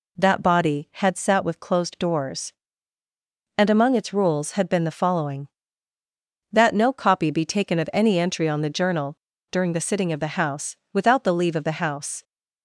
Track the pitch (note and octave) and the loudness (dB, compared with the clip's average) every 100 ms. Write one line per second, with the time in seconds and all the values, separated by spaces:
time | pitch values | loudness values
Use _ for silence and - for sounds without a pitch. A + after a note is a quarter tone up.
0 | _ - F#3+ F#3+ F#3 F3 E3 D3 D#3 - | _ 0 0 2 2 2 2 -2 -8 -2
1 | F#3+ F3+ - G3 F3 E3 - F3+ F3 - | -2 0 0 2 0 -6 -2 -2 -2 -4
2 | F3 D#3+ C3+ D#3+ - _ _ _ _ _ | -2 -2 -4 -8 -12 _ _ _ _ _
3 | _ _ _ _ _ - G#3 G#3+ B3 B3 | _ _ _ _ _ 0 2 4 4 2
4 | - G3 F#3+ D3+ D3+ - F3+ F3+ E3 - | -2 0 0 0 -4 -4 0 0 -2 0
5 | F3+ F3 D3 C#3 C#3+ _ _ _ _ _ | 0 0 -4 -8 -12 _ _ _ _ _
6 | _ _ _ _ _ G#3+ A#3 G3+ A#3 C4+ | _ _ _ _ _ 2 4 4 2 2
7 | G3+ F#3+ D#3 D3+ D#3+ G#3 G3 E3 D#3+ G3 | 2 2 2 0 -2 -2 0 0 0 2
8 | A3 F3+ F3+ - D#3+ D3+ D3+ D3 F#3 E3+ | 4 4 0 0 -2 0 -2 -2 -2 -2
9 | C#3 D#3+ _ _ _ F#3 F3+ E3 - G3+ | -4 -10 _ _ _ -2 -2 -2 -2 -2
10 | F3+ D3+ D3+ F#3+ D#3 C#3+ - - _ G3 | -2 -2 -4 -2 -4 -4 -10 -12 _ 0
11 | A3+ C4 G3 F3 F3 D#3+ D3+ D#3 E3 C#3+ | 2 2 2 0 0 -2 -4 -4 -4 -6
12 | - - _ _ _ _ | -10 -12 _ _ _ _